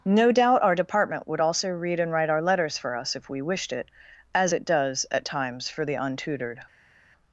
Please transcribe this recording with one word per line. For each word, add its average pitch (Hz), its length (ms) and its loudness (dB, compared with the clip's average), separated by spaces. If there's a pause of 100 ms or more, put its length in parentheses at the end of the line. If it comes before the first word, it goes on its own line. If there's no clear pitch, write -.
No 220 280 6
doubt 247 320 6
our 185 100 4
Department 175 540 0
would 156 120 -4
also 165 300 0
read 175 300 -2
and 170 120 0
write 160 200 0
our 156 100 2
letters 175 340 0
for 123 200 -6
us 120 200 -6
if - 140 -12
we 139 100 -6
wished 175 320 -4
it, 123 160 -6 (460)
as 185 200 2
it 156 120 -2
does, 139 460 0
at - 140 -2
times, 127 440 -6
for 156 160 -6
the 143 100 -2
untutored. 131 680 -6 (720)